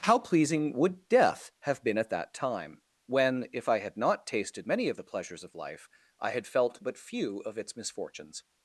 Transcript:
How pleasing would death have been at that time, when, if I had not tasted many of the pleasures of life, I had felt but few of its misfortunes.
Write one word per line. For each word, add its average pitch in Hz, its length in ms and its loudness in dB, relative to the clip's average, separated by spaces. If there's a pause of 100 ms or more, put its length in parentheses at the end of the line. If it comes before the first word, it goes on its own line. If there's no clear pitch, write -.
How 226 120 6
pleasing 151 560 2
would 151 360 0
death 160 500 4
have - 240 -4
been 107 160 2
at 113 100 -2
that 85 240 -4
time, 95 480 -6 (240)
when, 127 480 2
if 123 160 -2
I 113 80 6
had 101 180 -4
not 139 300 2
tasted 101 420 -4
many 202 220 0
of 117 100 -2
the 95 80 -10
pleasures 87 400 -8
of 85 120 -18
life, 76 340 -12 (300)
I 104 120 -2
had 120 160 -6
felt 123 380 0
but 127 140 -6
few 127 420 -6
of 110 180 -8
its 104 200 -10
misfortunes. 78 640 -10 (220)